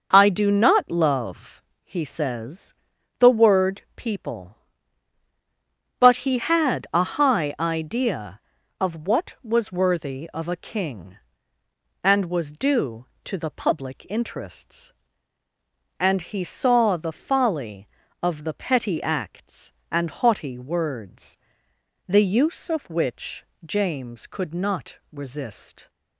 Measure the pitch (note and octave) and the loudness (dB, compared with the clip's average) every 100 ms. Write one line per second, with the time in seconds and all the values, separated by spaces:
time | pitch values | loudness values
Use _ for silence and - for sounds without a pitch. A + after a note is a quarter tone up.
0 | _ G3 G3+ F#3 G3+ G3+ A3+ G#4+ - E3+ | _ 6 6 4 2 4 4 4 2 2
1 | D#3 C3+ G#2+ - - - _ _ _ F3+ | 2 2 -2 -8 -18 -20 _ _ _ -6
2 | D3+ - C#3+ A#2+ A2+ F3 - _ _ _ | -6 -4 -4 -4 -8 -12 -18 _ _ _
3 | _ _ B3 A3 A3+ F#3+ F#3 G3 _ - | _ _ 6 8 6 6 2 -2 _ -10
4 | A#3 G3+ D3 A2 F2+ - _ _ _ _ | -6 -6 -6 -10 -14 -20 _ _ _ _
5 | _ _ _ _ _ _ _ _ _ _ | _ _ _ _ _ _ _ _ _ _
6 | B3 A#3+ C4+ B3+ - E4 D4+ C#3+ - E3+ | 6 6 0 -2 0 2 2 -2 0 0
7 | F3+ - C#4+ G#3 D3 - E3 E3 D#3 A#3+ | 0 2 2 2 -2 -2 -2 -2 -4 -2
8 | B3+ B2+ G#2 G2+ _ _ _ _ F#3 D#3+ | -2 -2 -8 -14 _ _ _ _ -4 -2
9 | D#3+ B3+ - - A3 A#3 G#3+ F3+ F#3 F3 | 0 0 0 -18 -2 0 0 0 2 0
10 | C#3+ C3+ D#3 - D#3 F3+ - A3 E3 A2 | -2 -8 -8 -6 -4 -6 -6 -4 -4 -8
11 | F#2 F#2 _ _ _ _ _ _ _ _ | -14 -20 _ _ _ _ _ _ _ _
12 | F#3+ G3+ F3 F3 D3 D3+ C#4 C#4 C#3 A2+ | 2 2 2 -2 -4 -2 2 2 0 -6
13 | - _ - F3 - - - - C3+ - | -16 _ -8 -6 -6 -2 -2 0 -4 -10
14 | - G#3+ A#3 C#3+ F#2+ - - - - _ | -6 -4 -4 -6 -10 -12 -16 -16 -18 _
15 | _ _ _ _ _ _ _ _ _ _ | _ _ _ _ _ _ _ _ _ _
16 | F#3 F#3+ - G3+ F3+ - B3+ A#3+ A3+ F3 | 2 2 -2 -6 -6 0 2 4 2 0
17 | D#3+ - - C4+ B3 D#3+ A2+ G2 G2+ _ | -4 -10 -2 0 2 0 -6 -10 -18 _
18 | _ _ F3 D3+ D3+ - - B3+ - D#3+ | _ _ -4 -2 -6 -8 -2 0 0 -2
19 | - D3+ G#2+ - - - - _ _ E3+ | -2 -4 -4 -16 -16 -14 -14 _ _ -2
20 | E3+ - A#3+ G#3 C#3+ B2 B2+ E3+ D#3 B2+ | -2 2 2 2 -4 -8 -4 -2 -2 -4
21 | G2 F2+ - - _ _ _ _ _ _ | -10 -14 -16 -16 _ _ _ _ _ _
22 | - G3+ G3 G#3 D#4 - - D#4+ - E3 | 2 2 4 2 2 0 -4 -6 -4 -2
23 | C3+ - - - _ _ D#3 G3+ F#3+ D3 | -2 -4 -12 -12 _ _ -6 -2 -2 -2
24 | B2 A#2 - - E3+ E3+ G3 F3+ - - | -8 -10 -10 -6 -4 -2 -2 -4 -6 -20
25 | _ D3 C#3 C#3+ A#2+ - - - - _ | _ -10 -8 -6 -8 -10 -12 -14 -16 _
26 | _ | _